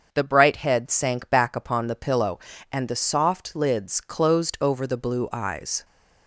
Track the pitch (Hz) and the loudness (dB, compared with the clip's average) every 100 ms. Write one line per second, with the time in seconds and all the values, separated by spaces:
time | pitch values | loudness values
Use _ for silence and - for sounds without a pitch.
0 | _ - 139 139 147 - 147 120 120 - | _ -4 2 6 6 4 0 0 0 -4
1 | 131 123 - 131 120 120 - 120 117 117 | -2 -4 2 2 2 -4 -4 -2 -2 -4
2 | - 127 104 87 - - - 135 120 120 | 0 0 0 -4 -14 -20 -8 -6 -4 -4
3 | - 147 160 185 - 156 147 113 95 - | -2 2 0 0 -10 -2 0 0 -2 -10
4 | - - 160 165 165 - 143 127 131 123 | -8 0 2 2 0 -2 -2 -2 -4 -4
5 | 123 123 120 117 98 80 - - - _ | -2 -2 -4 -4 -6 -6 -8 -10 -10 _
6 | _ _ | _ _